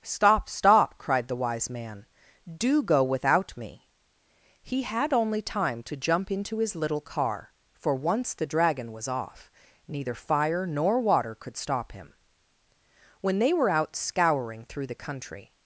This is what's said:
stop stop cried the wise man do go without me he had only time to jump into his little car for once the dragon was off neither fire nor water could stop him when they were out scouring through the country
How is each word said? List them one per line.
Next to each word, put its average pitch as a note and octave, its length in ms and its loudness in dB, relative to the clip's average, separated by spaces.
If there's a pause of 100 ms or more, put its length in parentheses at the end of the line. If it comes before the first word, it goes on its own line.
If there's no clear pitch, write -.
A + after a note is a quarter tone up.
stop G#3 460 2
stop - 480 6
cried B2+ 300 0
the B2+ 80 -2
wise A#2+ 340 -4
man A2+ 380 -10 (500)
do C#4 240 2
go D#3+ 220 4
without C3 520 2
me - 360 -14 (720)
he B3+ 220 -4
had A#3 300 -2
only A3 280 0
time D3 420 -4
to - 120 -6
jump E3 360 0
into G3+ 260 -4
his A3 180 -2
little D3+ 260 -2
car A2+ 520 -4 (200)
for D3 220 0
once E3+ 380 -2
the - 120 -2
dragon D3 460 0
was A2+ 160 -10
off - 440 -6 (360)
neither C3+ 280 -4
fire D#3+ 500 0
nor F3 340 0
water C#3 360 2
could - 220 -12
stop B2+ 340 -4
him F#2 240 -16 (1040)
when F#3+ 200 0
they C4+ 140 2
were D4 160 2
out D#3 260 0
scouring C3 720 0
through C#3 220 -8
the B2 80 -8
country B2 600 -12 (100)